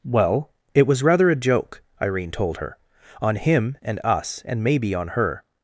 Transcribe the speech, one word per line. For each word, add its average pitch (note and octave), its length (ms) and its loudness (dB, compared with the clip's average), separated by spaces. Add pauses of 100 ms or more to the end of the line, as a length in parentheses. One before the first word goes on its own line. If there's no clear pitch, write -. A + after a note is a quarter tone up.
"Well, A#2 460 0 (240)
it C#3 140 6
was C3+ 160 0
rather F3 260 4
a D#3+ 60 2
joke," B2 480 0 (180)
Irene F#2 300 -4
told E2+ 260 -4
her, - 200 -10 (420)
"on A2 160 0
him C3+ 460 0
and - 200 -6
us - 440 -4
and A#2 180 -4
maybe A#2 300 0
on F2 140 -4
her." F2+ 340 -4 (220)